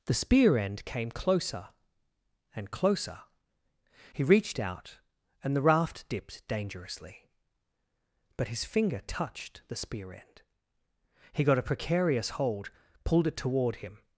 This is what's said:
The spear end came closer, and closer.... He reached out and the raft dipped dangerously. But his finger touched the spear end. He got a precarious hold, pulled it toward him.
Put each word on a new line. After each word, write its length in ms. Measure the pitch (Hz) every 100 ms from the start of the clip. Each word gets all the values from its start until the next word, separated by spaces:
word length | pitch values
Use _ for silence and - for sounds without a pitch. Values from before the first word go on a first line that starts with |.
The 80 | -
spear 440 | - - 262 240 123
end 280 | 98 104
came 260 | - 127 117
closer, 580 | - - 185 - 92 90 _ _ _ _ _ _ _ _
and 160 | - 101
closer.... 500 | - 190 202 - 82 - _ _ _ _ _ _ _ -
He 100 | -
reached 360 | 139 208 - -
out 400 | 98 92 - - _ _ _ _
and 120 | 135
the 60 | 139
raft 460 | 143 156 170 - -
dipped 380 | 104 - - -
dangerously. 800 | 110 101 90 87 - 82 - _ _ _ _ _ _ _ _ _ _ _ -
But 120 | 127
his 160 | 117
finger 360 | - 220 214 110 -
touched 560 | - 147 - - - _
the 80 | -
spear 360 | - 110 92
end. 300 | 92 - - _ _ _ _ _ _ _ _ -
He 120 | -
got 140 | 143 127
a 40 |
precarious 680 | - 131 - 175 175 127 -
hold, 400 | - 135 101 101 _ _ _
pulled 220 | - 165 160
it 100 | -
toward 400 | 131 131 123 113
him. 220 | 98 104 _